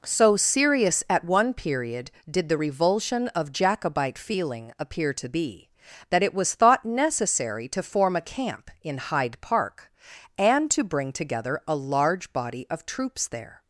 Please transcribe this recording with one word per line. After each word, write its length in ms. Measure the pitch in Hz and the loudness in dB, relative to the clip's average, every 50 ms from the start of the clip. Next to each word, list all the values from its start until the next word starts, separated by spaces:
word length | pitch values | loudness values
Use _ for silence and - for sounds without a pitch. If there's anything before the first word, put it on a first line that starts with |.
| - | -8
So 320 | - - - 226 214 208 | -6 2 6 6 6 6
serious 680 | 196 - - - 269 285 294 285 262 220 180 160 - - - | 4 2 2 2 2 4 4 4 4 4 2 2 0 0 0
at 160 | 190 165 - | 0 0 2
one 280 | 170 185 196 220 254 247 | 2 2 2 2 2 -2
period 560 | - - 170 139 127 120 117 117 123 127 - _ - _ - | -4 -4 -2 -2 -2 -2 -4 -6 -8 -10 -12 _ -20 _ -4
did 180 | 147 185 170 | -2 -2 0
the 100 | 151 165 | 0 0
revulsion 760 | 151 156 151 139 135 165 180 196 214 - - 247 240 247 247 | 0 0 -4 0 2 2 4 4 2 0 -2 -2 -2 -2 -2
of 240 | - 170 156 143 | -2 -4 -4 -4
Jacobite 680 | 135 - 185 185 214 - - 170 147 151 143 135 123 | -2 2 2 2 2 2 -2 -2 -2 0 -2 -2 -4
feeling 560 | - - - 214 185 175 143 120 113 113 117 - | -10 -6 -4 -4 -2 -2 -4 -6 -8 -10 -14 -10
appear 360 | - 151 _ - 180 160 147 135 | -10 -10 _ -4 -2 -2 -2 -2
to 160 | - - 123 | -4 -8 -4
be, 400 | 127 165 170 131 95 80 _ _ _ _ _ - - - - _ | -4 -4 -4 -4 -6 -12 _ _ _ _ _ -20 -20 -20 -4 _
that 140 | 175 180 196 | 2 2 2
it 100 | - - | 2 0
was 200 | 196 185 - - | 0 -2 -2 2
thought 300 | _ 226 233 254 - - | _ 6 6 6 6 2
necessary 880 | 226 233 254 285 320 - - 226 - - - 127 113 104 113 117 135 | -4 0 0 0 0 0 -2 -2 -2 0 -2 -2 -4 -4 -6 -8 -6
to 140 | - 190 170 | -6 -6 -6
form 340 | - - 202 190 185 185 | -2 0 2 2 2 2
a 40 | 170 | -2
camp 480 | 165 - - - 262 214 - - _ - - _ | -4 -6 -8 -6 -6 -6 -6 -8 _ -20 -20 _
in 160 | _ 160 139 | _ -8 -8
Hyde 400 | 131 - - 160 143 131 120 117 _ | -8 -6 -2 0 0 0 0 -4 _
Park, 540 | - - 233 220 135 - _ - - _ _ _ _ - - - - _ _ | -4 0 0 0 0 -2 _ -18 -20 _ _ _ _ -20 -20 -20 -20 _ _
and 320 | - 196 214 254 285 311 302 | 2 4 4 4 4 2 0
to 120 | - - 247 | 0 -2 0
bring 300 | 180 - 143 139 135 131 | 0 -2 -2 -2 -4 -6
together 480 | - 165 143 127 117 110 127 147 - _ | -8 -6 -4 -4 -4 -4 -4 -6 -6 _
a 100 | - 156 | -4 -4
large 580 | 143 135 135 139 139 143 156 185 185 - - _ | -4 -2 0 2 2 2 2 2 -2 -6 -6 _
body 340 | 139 123 120 117 127 123 _ | -4 -4 -4 -8 -10 -8 _
of 160 | - - - | -8 -8 -8
troops 420 | - - - 262 262 _ - - | -10 -6 -6 -6 -6 _ -6 -8
there. 340 | - - 117 110 - - - _ | -6 -8 -12 -12 -14 -20 -20 _